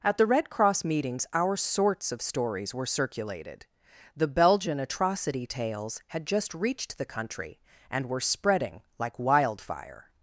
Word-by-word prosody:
At 205 0 +2
the 220 - +7
Red 270 +7 +3
Cross 200 -3 +4
meetings 145 -6 -1
our 175 +4 +2
sorts 200 -2 +2
of 120 -1 -6
stories 110 -7 -2
were 130 +1 -5
circulated; 115 -6 -4 0.5
the 160 0 +1
Belgian 170 0 +5
atrocity 150 -2 -1
tales 110 -3 -5
had 160 -1 -6
just 200 +1 -1
reached 225 +10 -3
the 135 - -4
country, 110 -2 -8 0.3
and 130 0 -3
were 130 0 -3
spreading 200 +6 +1
like 115 +1 -5
wildfire. 130 -4 0
145 Hz, 145 wpm, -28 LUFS, 125-195 Hz, 0.5 s, the